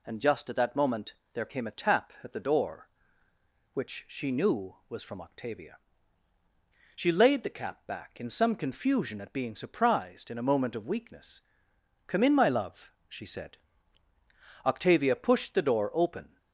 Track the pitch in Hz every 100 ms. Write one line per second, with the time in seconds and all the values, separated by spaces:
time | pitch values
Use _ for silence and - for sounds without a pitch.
0 | - 113 139 143 - 123 123 143 143 113
1 | 104 - _ - 110 135 113 - - 143
2 | - - 127 113 104 151 - - - _
3 | _ _ _ _ _ _ _ - 123 -
4 | - - 143 127 202 123 95 - _ 113
5 | - 95 82 - 120 98 78 - _ _
6 | _ _ _ _ _ _ _ _ _ -
7 | 170 170 247 285 - - 110 - - 95
8 | - - 120 - 226 214 139 - 262 269
9 | 120 107 101 135 120 104 113 - 233 180
10 | 92 90 - 120 127 143 127 113 107 226
11 | - 76 - - _ _ _ _ _ _
12 | - 180 254 285 190 120 95 - - _
13 | _ - 104 95 - - _ _ _ _
14 | _ _ _ _ - - 131 - 180 165
15 | 135 120 - 247 - 196 143 113 104 160
16 | 175 190 151 _ _